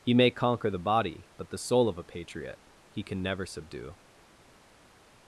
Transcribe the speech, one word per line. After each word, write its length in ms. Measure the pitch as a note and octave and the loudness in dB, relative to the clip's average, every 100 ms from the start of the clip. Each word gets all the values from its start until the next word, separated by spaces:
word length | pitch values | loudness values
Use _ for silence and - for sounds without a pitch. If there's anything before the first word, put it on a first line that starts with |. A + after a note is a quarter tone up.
He 120 | - | 4
may 160 | A#2+ B2 | 6 6
conquer 400 | - B2 A#2+ G#2+ | 4 0 2 -2
the 80 | F#2+ | -2
body, 500 | F2+ A2+ G2+ D#2+ - - | 2 2 2 -6 -18 -16
but 140 | F#2 | -12
the 80 | - | -10
soul 280 | - B2 A#2 | 2 4 4
of 100 | E2+ | 0
a 60 | |
patriot 560 | D#2+ F2+ E2 E2+ C2 - - - _ | -10 -12 -10 -10 -10 -12 -20 -20 _
he 100 | G#2+ | -10
can 180 | G2+ G2 | -6 -4
never 240 | F#2 F#2+ | -2 -4
subdue." 500 | F#2 - D#2+ C#2 B1+ - _ - - _ - - _ _ - - - _ | -6 -10 -12 -12 -12 -16 _ -20 -20 _ -20 -20 _ _ -20 -20 -20 _